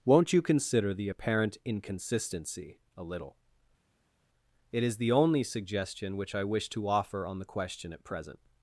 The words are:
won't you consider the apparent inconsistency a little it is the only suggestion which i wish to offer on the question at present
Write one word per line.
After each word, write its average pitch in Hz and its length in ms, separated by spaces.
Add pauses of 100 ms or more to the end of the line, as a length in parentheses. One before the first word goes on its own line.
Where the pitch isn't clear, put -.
won't 151 300
you 175 80
consider 120 540
the 101 140
apparent 110 580
inconsistency 98 1120 (180)
a 92 60
little 82 320 (1400)
it 117 120
is 117 140
the 117 120
only 147 320
suggestion 98 760
which 98 200
i 98 80
wish 104 260
to 104 180
offer 101 380
on 95 140
the - 60
question 90 460
at 78 120
present 80 340 (240)